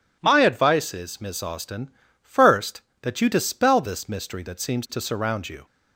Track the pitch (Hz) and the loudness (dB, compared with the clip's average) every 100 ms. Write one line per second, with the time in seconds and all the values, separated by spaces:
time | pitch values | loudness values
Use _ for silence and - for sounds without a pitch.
0 | _ _ 156 294 233 120 135 160 - 92 | _ _ 4 6 4 4 2 2 -2 -10
1 | 87 - 104 87 90 82 - 101 135 _ | -12 -10 -10 -8 -8 -8 -10 -10 -10 _
2 | _ _ _ - 254 104 - - _ _ | _ _ _ 6 6 6 -2 -14 _ _
3 | - - 233 190 - - 254 262 120 90 | -8 -2 0 0 -2 0 2 2 0 -10
4 | - 101 - 95 90 87 - 123 - 120 | -8 -10 -8 -10 -10 -10 -6 -6 -6 -8
5 | - 107 110 110 95 - _ _ _ | -6 -4 -4 -4 -8 -14 _ _ _